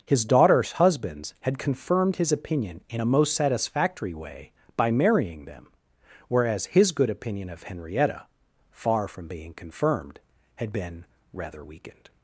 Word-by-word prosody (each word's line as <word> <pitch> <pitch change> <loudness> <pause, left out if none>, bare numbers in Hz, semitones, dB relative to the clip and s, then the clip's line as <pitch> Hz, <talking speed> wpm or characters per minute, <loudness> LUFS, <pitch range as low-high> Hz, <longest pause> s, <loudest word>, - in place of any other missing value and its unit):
His 130 -6 +2
daughters' 125 +3 +6
husbands 100 - +1
had 130 +1 -3
confirmed 180 +9 0
his 170 -3 0
opinion 115 - -3
in 115 0 -5
a 115 - -2
most 150 +5 +3
satisfactory 145 - -1
way 80 -2 -14 0.2
by 115 - +1
marrying 115 - +2
them, - - -19 0.6
whereas 115 -6 0
his 190 +1 +5
good 135 -7 +1
opinion 100 -3 -7
of 85 -1 -14
Henrietta, 95 - -3 0.4
far 115 -3 -1
from 90 -3 -14
being 80 -1 -12
confirmed, 85 - -4 0.4
had 115 -3 -6
been 85 -5 -8 0.3
rather - - -11
weakened. 80 +2 -19
115 Hz, 140 wpm, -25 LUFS, 85-145 Hz, 0.6 s, daughters